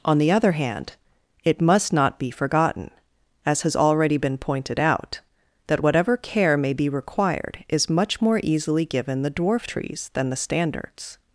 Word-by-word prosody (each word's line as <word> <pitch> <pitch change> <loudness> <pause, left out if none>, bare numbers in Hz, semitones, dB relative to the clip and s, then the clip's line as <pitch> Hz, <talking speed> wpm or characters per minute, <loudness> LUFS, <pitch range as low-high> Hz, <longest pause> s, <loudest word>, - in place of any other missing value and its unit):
On 155 -1 +3
the 150 +2 +4
other 210 -1 +4
hand 125 - -5 0.5
it 160 0 +1
must 185 +5 +4
not 140 -5 +2
be 130 -3 -5
forgotten, 155 +5 -1 0.5
as 150 0 +1
has 160 -3 -1
already 155 0 +3
been 140 -2 -2
pointed 135 -1 -4
out, - - 0 0.5
that 150 -1 0
whatever 165 +11 +3
care 200 -9 +2
may 135 -1 0
be 145 +2 -1
required 155 +6 -3
is 155 0 +1
much 185 +8 0
more 225 -1 +3
easily 155 +1 0
given 135 -1 -3
the 145 - -2
dwarf 195 +10 -1
trees 150 - -7
than 130 0 -2
the 130 - -4
standards. 160 +3 -4
155 Hz, 170 wpm, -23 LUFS, 140-170 Hz, 0.5 s, the